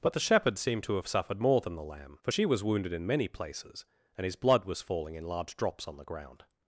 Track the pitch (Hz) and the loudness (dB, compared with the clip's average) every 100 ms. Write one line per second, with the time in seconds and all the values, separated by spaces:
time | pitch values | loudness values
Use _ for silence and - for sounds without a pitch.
0 | 165 151 - 220 127 101 - 113 - 101 | 0 0 4 4 4 0 -2 -2 0 -2
1 | - 98 - 101 127 127 90 85 76 73 | 0 -2 -2 0 4 4 2 -8 -8 -12
2 | 69 71 - 117 208 113 104 104 92 85 | -14 -6 -2 2 4 4 4 2 0 -4
3 | 90 143 104 - 78 - - - - _ | 0 0 -2 -6 -10 -10 -14 -18 -20 _
4 | _ - 92 92 127 123 95 87 - 87 | _ -6 -6 0 4 4 4 -6 -4 -4
5 | 78 80 82 87 85 - 104 - - 73 | -4 -8 -6 -4 -6 -4 -4 -4 -14 -12
6 | 71 80 69 - - _ | -12 -12 -12 -18 -20 _